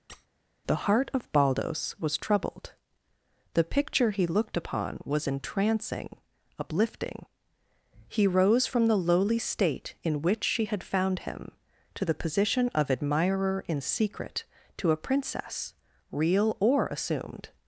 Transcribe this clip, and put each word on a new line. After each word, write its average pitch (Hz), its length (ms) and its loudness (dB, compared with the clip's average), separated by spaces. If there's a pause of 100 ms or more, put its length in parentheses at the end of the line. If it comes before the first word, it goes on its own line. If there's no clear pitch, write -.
(640)
The 156 200 0
heart 233 280 2
of - 180 -4
Baldos 139 680 0
was 160 180 -2
troubled. - 560 -2 (800)
The 165 100 4
picture 254 460 0
he 196 160 0
looked 185 300 -2
upon 104 480 -4
was 147 240 -2
entrancing, 190 920 -2 (400)
uplifting; - 680 -2 (840)
he 202 180 2
rose 190 400 4
from 233 220 2
the 220 100 4
lowly 185 400 2
state - 640 -2
in 151 200 0
which 190 220 0
she - 200 -2
had 202 180 -4
found 190 380 -2
him - 320 -10 (420)
to - 100 -4
the 160 120 2
position 208 580 0
of 151 160 2
admirer 185 760 0
in 147 120 0
secret - 640 -4 (340)
to 165 120 2
a 156 60 4
princess, - 800 -4 (360)
real 185 500 2
or 233 280 4
assumed. - 640 -6 (180)